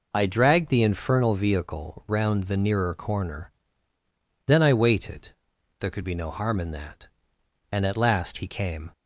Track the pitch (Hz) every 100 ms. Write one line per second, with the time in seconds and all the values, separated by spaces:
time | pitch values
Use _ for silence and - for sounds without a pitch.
0 | _ 104 101 104 131 170 160 123 110 95
1 | - 131 117 98 101 95 - 78 80 -
2 | - 107 107 104 92 98 104 101 90 85
3 | - 104 90 76 90 _ _ _ _ _
4 | _ _ _ _ - 156 151 117 117 104
5 | - 76 - _ _ _ _ _ 98 104
6 | 92 85 82 76 107 104 82 76 73 -
7 | - _ _ _ _ _ _ 104 95 104
8 | 117 98 85 - 95 - 95 80 80 _